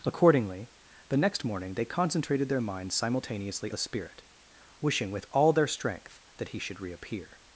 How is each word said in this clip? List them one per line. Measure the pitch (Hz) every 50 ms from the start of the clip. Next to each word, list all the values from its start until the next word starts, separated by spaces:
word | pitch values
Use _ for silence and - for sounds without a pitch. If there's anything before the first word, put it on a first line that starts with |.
| -
Accordingly, | - - - 175 170 151 135 110 98 92 92 113 - - - - - - - - -
the | 139
next | 135 165 202 - - -
morning | 117 104 92 92 92 92
they | 92 120
concentrated | - - 170 180 165 - 165 147 - 143 135 139 131
their | 139 131
minds | 117 101 95 95 92 95 -
simultaneously | - 120 117 123 131 - - 117 101 98 101 95 - - 107
the | -
spirit, | - - - - 110 85 - - - - - - - - - - - - - - -
wishing | - 151 - - 117 95
with | 101 98 - -
all | - 139 147 160
their | 151 160 151
strength | 131 - - - 120 92 - - - - - - - -
that | - 110
he | - -
should | 101 - - 95 90
reappear. | 98 90 87 - - - 117 98 80 - - - - - -